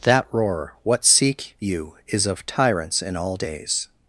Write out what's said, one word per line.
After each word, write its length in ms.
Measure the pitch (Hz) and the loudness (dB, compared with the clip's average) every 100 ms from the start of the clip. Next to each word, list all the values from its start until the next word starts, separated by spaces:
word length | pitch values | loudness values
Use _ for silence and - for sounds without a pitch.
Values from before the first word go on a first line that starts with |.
That 220 | - 131 - | 6 4 2
roar, 420 | 113 107 85 73 - | -2 0 -2 -6 -6
'What 240 | 104 120 | -2 2
seek 500 | - - 139 135 - _ | 4 4 4 -2 -12 _
you?' 380 | 101 87 78 - - | -4 -4 -6 -16 -4
is 180 | 107 | -2
of 220 | 101 92 - | 0 -4 -6
tyrants 560 | - 131 92 80 - | 0 2 2 -2 -6
in 120 | 92 | -4
all 220 | 90 92 92 | -4 -4 -4
days." 540 | 82 78 - - - _ | -6 -8 -6 -6 -6 _